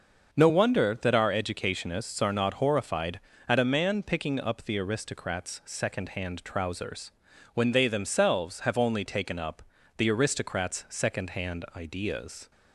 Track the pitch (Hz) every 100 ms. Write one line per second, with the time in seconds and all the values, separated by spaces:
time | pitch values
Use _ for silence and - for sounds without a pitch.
0 | _ _ _ - 160 160 233 240 110 107
1 | 123 117 110 101 107 104 101 92 87 87
2 | - - 104 101 98 - 135 147 - 82
3 | 82 87 - - - 120 127 143 180 208
4 | - 165 151 135 107 117 - 104 92 107
5 | - 104 95 87 - - - - 107 -
6 | 90 - 92 87 - 101 92 87 104 -
7 | - _ _ - - - 120 127 127 107
8 | 98 - 196 107 85 - 127 117 120 110
9 | 95 104 92 87 80 - - _ _ -
10 | 113 107 143 - 117 98 90 - - -
11 | 117 - 92 95 90 87 - - 82 90
12 | 101 64 69 - - _ _